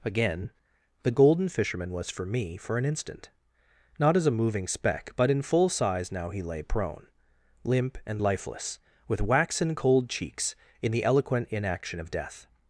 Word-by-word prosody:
Again, 110 Hz, -5 st, -1 dB, 0.5 s
the 125 Hz, -, +2 dB
golden 155 Hz, +9 st, +7 dB
fisherman 90 Hz, -, -2 dB
was 90 Hz, -1 st, -6 dB
for 95 Hz, -, -6 dB
me 95 Hz, -4 st, -4 dB
for 110 Hz, +3 st, -4 dB
an 125 Hz, -, 0 dB
instant, 150 Hz, +2 st, -5 dB, 0.7 s
not 155 Hz, +4 st, +6 dB
as 180 Hz, -4 st, +4 dB
a 145 Hz, -, +6 dB
moving 110 Hz, -5 st, 0 dB
speck -, -, -2 dB
but 125 Hz, +2 st, +4 dB
in 140 Hz, 0 st, +3 dB
full 170 Hz, +6 st, +4 dB
size 90 Hz, -, -1 dB
now 85 Hz, -2 st, -5 dB
he 100 Hz, 0 st, -6 dB
lay 85 Hz, -3 st, -7 dB
prone; -, -, -5 dB, 0.6 s
limp 125 Hz, +2 st, 0 dB
and 105 Hz, -1 st, -5 dB
lifeless, 100 Hz, -2 st, -2 dB, 0.3 s
with 105 Hz, -, -1 dB
waxen 160 Hz, -, +3 dB
cold 130 Hz, -4 st, +4 dB
cheeks, -, -, -3 dB, 0.3 s
in 115 Hz, -, 0 dB
the 115 Hz, -, 0 dB
eloquent 125 Hz, -2 st, +2 dB
inaction 95 Hz, -5 st, -4 dB
of 80 Hz, +1 st, -11 dB
death. -, -, -7 dB
115 Hz, 170 wpm, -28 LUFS, 95-135 Hz, 0.7 s, golden